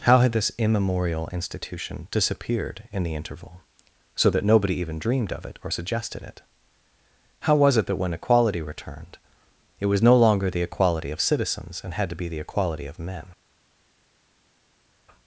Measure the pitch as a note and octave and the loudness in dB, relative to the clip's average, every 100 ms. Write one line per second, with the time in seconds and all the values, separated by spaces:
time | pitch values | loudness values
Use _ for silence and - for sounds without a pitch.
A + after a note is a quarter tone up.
0 | - B2 B2 A#2 - - A2 A2 F#2+ F2+ | 6 6 6 2 -2 0 2 2 2 0
1 | F2 D#2+ E2 F2+ - - - E2+ - D#2+ | 0 -2 -4 -6 -6 -10 -10 -10 -8 -10
2 | E2 A2 - - - A#2 D2 - - G2+ | -4 -2 -2 -4 -4 -4 -4 -8 -8 -4
3 | E2+ D#2+ D#2 E2 - F2 _ _ _ _ | -2 -4 -8 -12 -14 -18 _ _ _ _
4 | _ - G#2 F2+ G2+ A2 F#2+ E2+ D#2+ D#2+ | _ 2 2 4 4 4 4 -2 -2 -4
5 | A2 C3 G2+ - D#2+ - F2 - F2 A2+ | -2 -2 -2 -6 -10 -10 -8 -6 -4 -6
6 | - - - - _ _ _ _ _ _ | -6 -10 -12 -16 _ _ _ _ _ _
7 | _ _ _ _ - D3+ C#3+ A#2+ G2 G2 | _ _ _ _ 2 4 6 4 0 -2
8 | F#2 E2 - A#2+ A#2 F2 D#2 - - C#2+ | -2 -4 4 4 4 0 -6 -10 -12 -12
9 | E2 - _ _ _ _ _ _ G2+ G2+ | -14 -20 _ _ _ _ _ _ 0 6
10 | A2+ B2 A2+ G2+ F#2+ F2 F2 - F#2 E2 | 8 8 6 4 0 -2 -4 2 2 2
11 | C#2+ D#2 - C#3 G#2+ - D#2+ E2+ F#2 E2+ | -4 -4 -2 0 -2 -6 -10 -10 -8 -4
12 | F#2+ F2 F2 D#2+ D2+ - F#2 D#2 C#2+ D2 | -4 -4 -6 -6 -6 -2 -2 -4 -8 -10
13 | E2+ F#2 - - _ _ _ _ _ _ | -10 -10 -12 -20 _ _ _ _ _ _
14 | _ _ _ _ _ _ _ _ _ _ | _ _ _ _ _ _ _ _ _ _
15 | _ _ | _ _